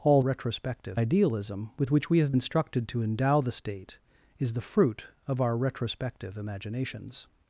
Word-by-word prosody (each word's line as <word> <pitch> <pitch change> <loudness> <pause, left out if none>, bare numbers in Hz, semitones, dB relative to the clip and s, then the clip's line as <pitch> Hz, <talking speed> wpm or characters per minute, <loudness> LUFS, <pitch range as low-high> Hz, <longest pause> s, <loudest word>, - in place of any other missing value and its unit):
All 145 -3 +7
retrospective 130 -2 -2
idealism 110 - +1
with 140 -1 0
which 150 -1 +4
we 170 0 +7
have 145 -3 +2
instructed 130 -2 0
to 120 -2 -2
endow 130 +7 +3
the 125 - -2
State 100 -4 -8 0.4
is 120 -4 -2
the 120 - -3
fruit 125 - +2 0.2
of 135 -2 -1
our 120 -3 +2
retrospective 120 -4 -3
imaginations. 105 +5 -7
125 Hz, 150 wpm, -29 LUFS, 110-135 Hz, 0.4 s, All